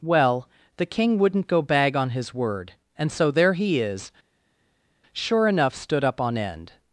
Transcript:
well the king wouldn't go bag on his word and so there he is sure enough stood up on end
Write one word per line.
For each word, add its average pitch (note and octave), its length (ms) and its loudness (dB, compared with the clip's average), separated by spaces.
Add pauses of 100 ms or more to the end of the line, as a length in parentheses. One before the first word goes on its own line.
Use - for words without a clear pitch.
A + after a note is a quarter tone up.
well C#3 460 2 (280)
the F3 100 -4
king A3+ 320 0
wouldn't G3 260 2
go E3+ 160 2
bag C#3 340 0
on C3+ 140 0
his B2 240 -6
word G#2 400 -6 (240)
and D3+ 140 -4
so D#3 180 0
there E3+ 240 2
he F3+ 260 0
is G2+ 320 -4 (1040)
sure A3 340 0
enough D#3 260 2
stood C#3+ 300 -2
up C3 160 0
on A#2+ 160 -2
end E2+ 380 -6 (180)